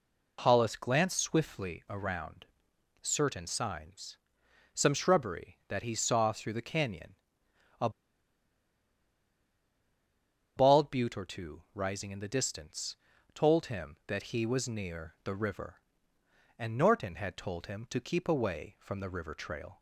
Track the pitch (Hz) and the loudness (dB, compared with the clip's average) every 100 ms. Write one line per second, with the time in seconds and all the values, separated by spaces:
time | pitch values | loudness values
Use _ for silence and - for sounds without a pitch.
0 | _ _ _ - 131 120 113 - - 135 | _ _ _ 2 6 6 6 -2 0 2
1 | 185 - - 160 151 - 95 82 - 101 | 2 0 2 0 0 -8 -8 -8 -10 -6
2 | 98 87 80 - - _ _ _ _ _ | -4 -4 -8 -14 -20 _ _ _ _ _
3 | - - 143 - 85 - 117 80 80 - | -4 0 0 -2 -8 -4 -4 -4 -12 -16
4 | - - _ _ _ _ _ - 147 143 | -18 -18 _ _ _ _ _ 2 2 4
5 | - 185 113 82 - - _ 98 117 110 | 4 4 4 -8 -10 -20 _ -6 -4 -4
6 | - 117 110 107 - 110 - 160 135 82 | 2 4 4 0 -6 -6 -4 -2 -2 -4
7 | - - _ _ _ _ _ _ 117 - | -14 -20 _ _ _ _ _ _ -4 -4
8 | _ _ _ _ _ _ _ _ _ _ | _ _ _ _ _ _ _ _ _ _
9 | _ _ _ _ _ _ _ _ _ _ | _ _ _ _ _ _ _ _ _ _
10 | _ _ _ _ _ - 131 143 147 135 | _ _ _ _ _ 6 8 8 6 -2
11 | 120 - 92 - 82 76 _ 101 95 101 | -2 -4 -10 -10 -10 -12 _ -4 -4 -4
12 | 101 98 104 131 - - 76 - - - | -8 -8 -4 -2 -2 -6 -14 -10 -10 -12
13 | _ _ _ - 151 165 - 101 71 - | _ _ _ 2 4 4 2 -8 -8 -14
14 | - 101 - 117 113 131 123 110 92 82 | -6 -6 -2 -2 0 0 -2 -6 -6 -8
15 | 80 _ - 98 107 - - - _ _ | -10 _ -8 -2 -4 -4 -12 -12 _ _
16 | _ _ _ _ _ - 113 113 180 233 | _ _ _ _ _ -8 -6 4 4 4
17 | 98 87 98 - - 87 - 101 117 123 | 0 -6 -6 -6 -6 -6 -6 -10 -4 -4
18 | - 170 - 151 107 80 98 _ - 98 | -2 -2 0 0 0 -2 -10 _ -8 -6
19 | 95 90 78 76 - 76 92 - | -4 -6 -8 -10 -8 -8 -10 -16